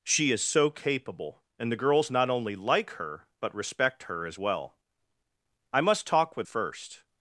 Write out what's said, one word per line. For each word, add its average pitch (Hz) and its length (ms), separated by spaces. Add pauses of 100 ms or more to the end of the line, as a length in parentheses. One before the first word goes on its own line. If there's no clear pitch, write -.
She 147 280
is 110 100
so 151 280
capable 95 720 (160)
and 117 120
the 117 60
girls 143 320
not 127 200
only 117 260
like 127 360
her 78 360 (120)
but 113 140
respect 131 500
her 85 220
as 82 140
well. 92 400 (960)
I 135 80
must 202 260
talk 160 280
with 113 120
first. - 640 (160)